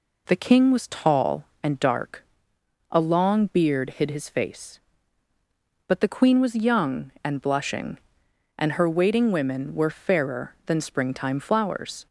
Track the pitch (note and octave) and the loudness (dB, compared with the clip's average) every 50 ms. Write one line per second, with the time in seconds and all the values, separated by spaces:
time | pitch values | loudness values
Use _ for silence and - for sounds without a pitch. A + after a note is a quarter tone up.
0 | _ _ _ _ _ - F3+ - - - B3 B3+ C4 C4 C4 A#3+ - - - - | _ _ _ _ _ -2 -2 -2 4 4 6 6 6 4 2 0 -2 -8 -14 -2
1 | - D#3+ D3 C3+ B2+ D2+ - D#3 - _ _ _ - D3+ D3 C3+ - C3+ A#2+ A#2+ | 2 2 2 4 2 0 -2 -4 -8 _ _ _ -4 -4 -2 0 0 0 0 -2
2 | - _ - - _ _ _ _ _ _ _ _ _ _ _ _ _ _ - E3+ | -6 _ -16 -20 _ _ _ _ _ _ _ _ _ _ _ _ _ _ 0 0
3 | D#3+ D#3+ E3+ F3 F#3 G3 G#3 G#3+ G#3+ F#3+ - F3+ E3 D3+ C#3+ C3+ C3 - - - | 2 2 2 2 2 2 2 0 0 0 2 0 2 2 0 0 -2 -6 -4 -4
4 | D3+ C#3 C#3+ D3 - - _ C3 G#2+ - - - - - - _ _ _ _ _ | -4 -4 -4 -10 -12 -6 _ -4 -4 -4 -8 -16 -20 -20 -20 _ _ _ _ _
5 | _ _ _ _ _ _ _ _ _ _ _ _ _ _ _ _ _ - F#3 _ | _ _ _ _ _ _ _ _ _ _ _ _ _ _ _ _ _ -4 -2 _
6 | - G3+ - - C4 B3+ B3+ B3+ C4 B3 A#3 A3+ G#3+ A#3+ A#3+ G#3+ E3 C3+ C3 D3+ | 0 -4 2 4 4 4 6 4 2 0 -2 -2 0 2 2 2 0 0 -4 -6
7 | D3 C3+ _ - - D3 C#3+ C3+ - C#3 C#3 C#3+ - - - - - - - - | -10 -12 _ -8 -6 -6 -6 -2 -2 -2 -2 -2 -2 -4 -8 -6 -8 -10 -12 -14
8 | _ _ _ _ _ _ _ _ _ _ _ - - D#3 C#3+ - F3 E3+ D#3+ F3 | _ _ _ _ _ _ _ _ _ _ _ -4 -2 -2 0 2 0 2 2 2
9 | F3+ G3+ A3+ A#3 A#3+ A3+ F#3+ D#3+ C3+ C3 C3 C3 C3+ D3 D#3+ D#3 D#3 D#3 - - | 2 2 2 2 2 2 2 0 0 -2 -2 -4 -6 -6 -2 -2 -2 -2 -2 -4
10 | - - F#3+ D#3+ C#3 C#3+ B2+ B2 C3+ - _ _ _ - E3 D#3+ - - _ C#3+ | 0 0 2 2 0 -2 -6 -8 -10 -12 _ _ _ -2 -2 -2 -2 -4 _ -4
11 | C3 C3 C3 - - C3 C3+ C#3 - - G#3+ A3 G#3+ F3+ - - - - - - | -4 -2 -4 -4 -4 -4 -4 -4 -2 0 0 0 0 -2 -6 -8 -10 -12 -14 -16
12 | - _ | -18 _